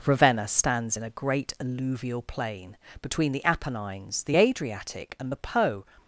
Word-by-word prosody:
Ravenna 130 -7 +6
stands 115 +1 +3
in 110 - -7
a 115 - -8
great 135 +2 -2
alluvial 125 -2 -4
plain 105 -4 -8 0.2
between 155 -4 0
the 140 - -4
Apennines, 105 - -1
the 150 +3 +1
Adriatic, 225 +8 +2
and 130 +1 -6
the 140 - -4
Po. 195 - 0
125 Hz, 150 wpm, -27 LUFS, 110-140 Hz, 0.2 s, Ravenna